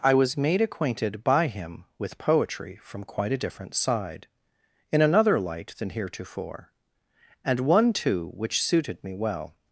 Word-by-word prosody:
I 135 0 +6
was 130 +1 +4
made 155 +8 +2
acquainted 115 - -2
by 140 +6 +4
him 90 - -10
with - - -7
poetry - - 0
from 100 - -12
quite 105 -1 -4
a 135 - +1
different - - -8
side, - - -1 0.7
in 150 - +4
another 200 +8 +6
light 85 -3 -7
than - - -6
heretofore, - - -8 0.7
and 130 -1 +1
one, 195 - +5
too, 90 - -1
which 110 +1 0
suited 165 -4 +1
me 95 -1 -8
well. 110 0 -5
130 Hz, 155 wpm, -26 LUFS, 100-155 Hz, 0.7 s, I